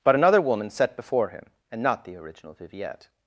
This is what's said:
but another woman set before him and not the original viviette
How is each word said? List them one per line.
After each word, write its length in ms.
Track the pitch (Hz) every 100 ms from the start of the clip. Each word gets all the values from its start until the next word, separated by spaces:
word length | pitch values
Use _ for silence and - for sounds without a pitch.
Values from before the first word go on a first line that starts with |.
but 120 | 139
another 280 | 135 175 202
woman 280 | 143 107 104
set 260 | - 127
before 340 | - - 127 98
him 180 | - - _ _
and 100 | 113
not 220 | 135 113
the 120 | 90 90
original 380 | 78 78 80
viviette 540 | 76 85 95 92 65 _ _